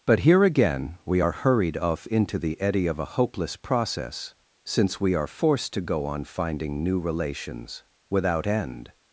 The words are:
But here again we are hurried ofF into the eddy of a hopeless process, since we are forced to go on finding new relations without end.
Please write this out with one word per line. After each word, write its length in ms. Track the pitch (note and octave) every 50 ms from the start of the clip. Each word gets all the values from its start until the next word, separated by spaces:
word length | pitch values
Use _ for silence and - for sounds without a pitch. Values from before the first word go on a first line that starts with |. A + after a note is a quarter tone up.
| _
But 120 | - A#2 F#2
here 240 | F2 D3 F3 F#3+ G3+
again 540 | F#3+ D3 C#3+ A2+ E2+ C#2 C2 C2+ - E2 - _
we 160 | E2 F#2 F2+
are 120 | E2+ E2+
hurried 460 | E2 - - C3+ B2+ A#2 F#2+ E2 D2+
ofF 300 | D#2+ E2+ E2+ E2 - -
into 320 | - A2 A2 G#2 - - F2
the 200 | D2 D#2+ D#2+ -
eddy 260 | G2 G2+ G2+ G2 F2+
of 120 | E2+ D#2 D2+
a 200 | D2 - - -
hopeless 380 | B2+ A#2+ - - E2+ D#2+ -
process, 760 | - - - C3 A#2+ A2+ - - F2 C2 A#1 - - - - _ _ _ _ _ _ _
since 360 | - - B2 G#2 F#2+ - -
we 120 | G2+ F#2+ F2+
are 140 | D#2+ D2
forced 460 | C#2+ - - - D#3 D3 B2+ - - -
to 80 | G#2
go 240 | F2+ E2 F2+ D#2 C#2+
on 180 | D2 D2 D2 C#2+
finding 600 | - - - E2+ E2 D#2+ D2 D#2 D2 D2 D2 D#2+
new 160 | F2+ F#2+ F#2
relations 840 | E2 E2+ D#2+ E2 E2 D2 C#2+ - - - C2 A#1 A1+ A1 - - _ _ _ _ _ _
without 380 | G2 G2 F2 F#2 E2+ D#2+ D#2+
end. 440 | G#2 G#2+ G#2+ F2+ C2+ A#1+ A#1+ A#1 - _ _ _ _